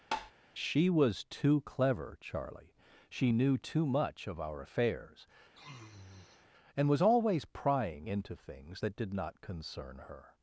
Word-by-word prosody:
"She 160 +6 +3
was 145 - +4
too 145 0 +2
clever, 130 -1 -1
Charlie. - - -9 0.4
She 125 - +2
knew 130 +3 +4
too 160 +5 -1
much 140 +2 -1
of 95 -5 -8
our 75 -3 -6
affairs, 70 - -3 1.5
and 145 +1 +3
was 145 +4 +4
always 220 - +5
prying 110 - -1
into 100 +1 -4
things 75 +8 -15
that 105 -2 -3
did 110 -5 -6
not 95 - -5
concern 75 -7 -10
her. - - -17
125 Hz, 130 wpm, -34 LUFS, 95-145 Hz, 1.5 s, always